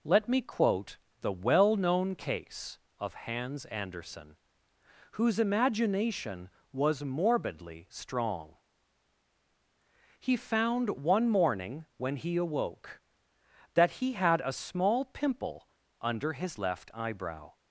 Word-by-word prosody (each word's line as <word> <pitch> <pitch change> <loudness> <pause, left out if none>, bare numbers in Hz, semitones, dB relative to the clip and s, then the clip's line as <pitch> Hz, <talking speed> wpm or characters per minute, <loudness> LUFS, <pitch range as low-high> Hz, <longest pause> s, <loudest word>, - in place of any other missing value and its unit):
Let 210 0 +5
me 260 +2 +3
quote 100 - +1 0.2
the - - -1
well 125 - +5
known 185 0 +2
case - - -6 0.2
of - - -5
Hans 125 +5 -6
Andersen, 85 -6 -8 0.8
whose 225 0 +2
imagination 210 - +1 0.2
was 145 +1 +1
morbidly 130 - -1
strong. 100 -11 -4 1.6
He 255 0 +2
found 230 +1 +1
one 200 +9 +4
morning 155 - +1
when 130 +2 -2
he 170 +5 -4
awoke 170 -4 -3 0.7
that 170 0 +7
he 260 0 -2
had 170 -6 +4
a 135 - -2
small 200 - +1
pimple 265 0 -4 0.3
under 120 +7 -1
his 175 -4 -6
left 90 -3 -3
eyebrow. 95 -10 -7
160 Hz, 110 wpm, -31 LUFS, -, 1.6 s, that